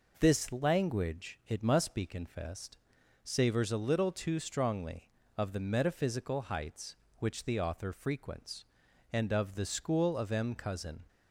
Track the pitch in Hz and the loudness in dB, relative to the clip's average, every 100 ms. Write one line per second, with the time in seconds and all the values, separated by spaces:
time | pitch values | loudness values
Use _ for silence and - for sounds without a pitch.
0 | _ - 160 147 - 127 147 175 185 107 | _ 4 6 6 0 0 2 4 2 2
1 | 85 82 - - - 104 110 147 - - | 0 -2 -10 -16 -6 0 4 4 4 -4
2 | 92 90 87 - 82 87 - - _ _ | -4 -6 -8 -8 -10 -10 -14 -18 _ _
3 | _ _ - - 123 113 107 110 113 165 | _ _ -4 2 4 4 0 0 2 2
4 | 190 180 - 160 - - 123 104 82 85 | 2 -2 -4 -4 -4 -2 0 0 -4 -8
5 | _ _ _ - 101 95 95 113 160 - | _ _ _ -4 -2 -2 0 2 0 0
6 | 135 120 - 135 113 90 76 - - - | -2 -2 -4 -4 -2 -4 -6 -10 -14 -14
7 | _ _ 113 - - 113 85 85 95 - | _ _ -4 -2 -2 0 0 -2 -6 -4
8 | 135 143 - 80 - - - _ _ _ | -4 -4 -6 -12 -12 -14 -16 _ _ _
9 | _ 117 110 104 98 98 98 - - 160 | _ -2 2 2 2 -2 -2 -2 0 2
10 | 170 143 101 110 117 117 104 92 82 82 | 4 2 0 0 0 -2 -4 -4 -6 -10
11 | - _ _ | -16 _ _